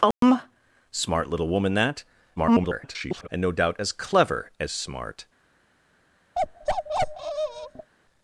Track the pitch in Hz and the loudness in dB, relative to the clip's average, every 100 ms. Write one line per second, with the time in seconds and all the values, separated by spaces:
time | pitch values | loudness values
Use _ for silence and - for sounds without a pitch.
0 | 208 - 247 254 - _ _ _ _ - | 4 6 4 4 -2 _ _ _ _ -6
1 | - 82 71 82 82 95 98 98 123 147 | 0 0 0 -2 2 2 2 2 0 -2
2 | - _ _ - 80 233 90 - - - | -16 _ _ 0 4 4 4 -4 -8 -10
3 | - - - 90 90 87 85 - 101 - | -8 -8 -6 -2 -2 2 0 0 -6 -6
4 | - 190 156 62 - _ 73 - - 64 | 0 2 2 -2 -6 _ -6 -6 -8 -8
5 | 57 - - _ _ _ _ _ _ _ | -10 -12 -20 _ _ _ _ _ _ _
6 | _ _ _ 719 - - - 784 605 605 | _ _ _ -4 -4 -2 -2 -2 -2 -2
7 | 605 605 659 587 605 480 587 571 - _ | -2 -4 -6 -4 -4 -6 -14 -18 -20 _
8 | _ _ | _ _